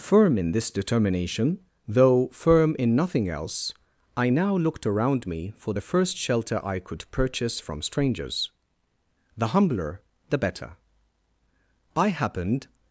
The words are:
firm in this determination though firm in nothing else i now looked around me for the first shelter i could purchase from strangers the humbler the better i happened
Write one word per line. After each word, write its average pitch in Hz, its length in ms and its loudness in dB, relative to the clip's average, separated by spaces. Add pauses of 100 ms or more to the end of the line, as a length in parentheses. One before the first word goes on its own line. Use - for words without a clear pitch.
firm 196 380 6
in 85 120 0
this - 200 -2
determination 101 880 0 (280)
though 127 460 4
firm 160 460 4
in 117 160 2
nothing 135 340 0
else 80 420 -6 (460)
i 123 120 2
now 190 280 2
looked 160 300 -2
around 113 400 0
me 85 300 -6
for 107 180 -6
the 104 80 -2
first 185 360 0
shelter 117 480 -2
i 95 160 -4
could - 320 -12
purchase 131 480 -2
from 76 220 -8
strangers 98 720 -2 (840)
the 110 120 -2
humbler 110 540 0 (280)
the 147 80 0
better 85 400 -6 (1160)
i 185 140 2
happened 117 580 -2 (240)